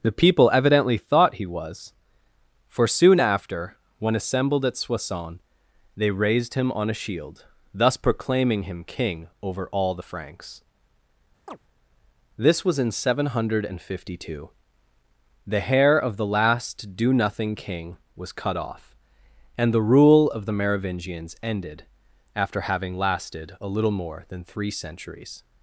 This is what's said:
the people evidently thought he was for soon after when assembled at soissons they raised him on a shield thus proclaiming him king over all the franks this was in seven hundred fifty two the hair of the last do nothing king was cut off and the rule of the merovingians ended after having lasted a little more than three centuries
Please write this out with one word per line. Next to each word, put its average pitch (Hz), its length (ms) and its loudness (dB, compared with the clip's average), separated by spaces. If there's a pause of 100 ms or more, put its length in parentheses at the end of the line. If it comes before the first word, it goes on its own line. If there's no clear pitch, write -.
the 113 80 2
people 160 400 6
evidently 131 460 4
thought 156 380 2
he 101 100 -6
was 85 480 -10 (720)
for 117 200 0
soon 180 320 6
after 98 580 -2 (220)
when 110 160 0
assembled 135 500 0
at 123 100 -2
soissons 87 640 -6 (580)
they 104 140 0
raised 104 460 0
him 127 160 0
on 107 180 -2
a 113 40 -2
shield 80 520 -10 (260)
thus 117 260 2
proclaiming 127 680 0
him 87 200 -10
king 85 440 -6 (160)
over 95 240 -6
all 95 260 -2
the 87 80 -8
franks - 640 -14 (1700)
this 143 260 4
was 165 140 2
in 123 140 2
seven 127 340 -2
hundred 110 400 0 (160)
fifty 90 380 -8
two 76 320 -10 (960)
the 101 140 0
hair 135 360 4
of 113 200 -2
the 107 100 -2
last 107 680 0
do 113 160 2
nothing 107 440 0
king 85 420 -10 (180)
was 87 160 -12
cut - 240 -4
off - 380 -10 (640)
and 120 160 2
the 113 80 2
rule 147 480 8
of 107 160 -6
the 107 80 -4
merovingians 92 880 -4
ended 90 440 -8 (500)
after 101 260 -2
having 92 380 -4
lasted 92 600 -4
a 101 80 -8
little 104 300 0
more 82 320 -8
than 90 140 -10
three 104 260 -6
centuries - 720 -12 (220)